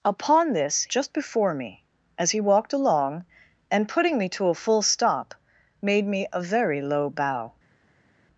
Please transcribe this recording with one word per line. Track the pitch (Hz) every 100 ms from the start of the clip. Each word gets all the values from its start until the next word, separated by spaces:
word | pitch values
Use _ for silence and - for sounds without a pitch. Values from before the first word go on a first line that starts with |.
Upon | 202 202 - 320 339
this | 180 143 - -
just | 240 285
before | 311 - 233 196
me, | 147 117 - _ _ _ -
as | 175
he | 214
walked | 202 202 226
along, | 277 269 151 139 160 - _ _ _ _
and | 202 214
putting | - 349 277
me | 185
to | - 185
a |
full | 165 - 220
stop, | 196 - 220 139 - - _ _ _ _
made | 202 208 202
me | 196 196
a | 180
very | 175 220 208 143
low | 139 147 143
bow. | 147 143 127 113 _ _ _ _ _ _ _ _